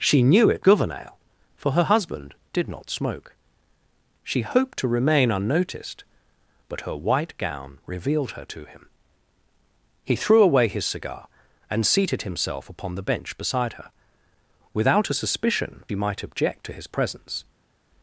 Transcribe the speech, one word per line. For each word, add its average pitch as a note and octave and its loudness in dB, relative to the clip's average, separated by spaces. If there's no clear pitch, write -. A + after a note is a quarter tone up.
She C3 4
knew E3+ 8
it - -2
Gouvernail, C3 2
for - 0
her D#3+ 2
husband B2+ 0
did E3+ -2
not - -10
smoke. A2+ -6
She - -2
hoped C3 -8
to B2+ -4
remain B2+ 2
unnoticed, A2+ -4
but - -8
her E2+ -6
white A#2 -2
gown C#2 -8
revealed B2 -2
her C#2+ -12
to - -12
him. - -18
He - 0
threw A3 6
away C3+ 6
his G#2 -4
cigar - -8
and A2 0
seated F#3 0
himself E2+ -6
upon F2+ -8
the G2 -6
bench - -4
beside B2 -2
her; - -18
without C3 2
a - -4
suspicion - -2
she G#2 -4
might G2+ -2
object - -4
to - -10
his - -12
presence. - -4